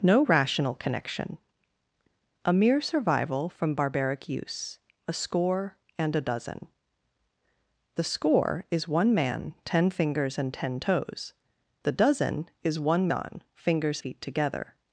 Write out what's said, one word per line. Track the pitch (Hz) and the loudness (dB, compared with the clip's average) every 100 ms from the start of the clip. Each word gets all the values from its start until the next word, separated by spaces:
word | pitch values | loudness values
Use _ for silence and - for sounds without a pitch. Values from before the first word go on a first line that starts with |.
No | 180 220 | 6 6
rational | 294 160 131 - 139 | 6 4 4 0 0
connection. | 127 139 120 - - - - _ _ _ _ _ _ _ _ _ _ | -2 -4 -4 -6 -8 -8 -10 _ _ _ _ _ _ _ _ _ _
A | - | 2
mere | 180 220 277 | 4 4 4
survival | - 320 196 135 147 131 170 | 0 0 2 0 0 -2 -4
from | - 160 | -2 -2
barbaric | 147 139 139 135 139 - | 0 0 0 -2 -4 -6
use. | 135 - - - - _ _ - | -8 -6 -10 -12 -14 _ _ -8
A | |
score, | 165 - 175 180 185 196 _ _ | -8 -4 -2 0 -2 -6 _ _
and | - 156 | -4 -2
a | 156 | 0
dozen. | 135 120 - - - _ _ _ _ _ _ _ _ _ _ _ _ | -2 -4 -6 -12 -14 _ _ _ _ _ _ _ _ _ _ _ _
The | - | -6
score | 165 - 302 240 - 165 - | -4 -2 4 4 4 -2 -2
is | 170 170 | -4 0
one | 165 220 | 0 2
man, | 202 131 - - - | 2 0 -2 -8 -12
ten | - 170 180 | -2 2 2
fingers | - 151 147 135 139 | 2 0 0 -2 -2
and | 131 | -4
ten | - 135 127 | -4 -4 -2
toes; | - 170 - - - _ _ _ _ _ | 0 -2 -2 -10 -14 _ _ _ _ _
the | - | -4
dozen | 147 240 294 131 147 170 _ | 2 2 4 0 -2 -6 _
is | 160 156 | -4 -2
one | 147 170 185 | 0 2 2
on | - - - _ | 0 -4 -12 _
fingers | _ - 160 151 147 | _ 0 2 0 -4
feet | 135 - | -8 -10
together. | - 139 147 65 - _ _ | -6 -2 -2 -2 -10 _ _